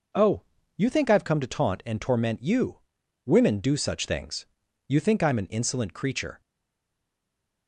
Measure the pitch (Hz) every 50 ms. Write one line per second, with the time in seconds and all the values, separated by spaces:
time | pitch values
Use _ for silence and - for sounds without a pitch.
0 | _ _ - 175 214 208 147 95 _ _ _ _ _ _ _ - 185 254 - 311
1 | 285 - 208 185 - - 160 151 131 117 - - 143 107 92 - - 117 110 107
2 | - - 127 117 117 113 113 - 113 156 226 262 208 - - _ _ _ _ _
3 | _ _ _ _ _ 123 156 233 254 180 107 101 95 131 147 139 - 104 85 -
4 | - - 87 71 - - - - - _ _ _ _ _ _ _ _ - 131 151
5 | - 208 220 202 170 151 127 110 98 - - 110 120 - - 127 113 87 _ -
6 | - 135 123 - - 78 - _ _ _ _ _ _ _ _ _ _ _ _ _
7 | _ _ _ _ _ _ _ _ _ _ _ _ _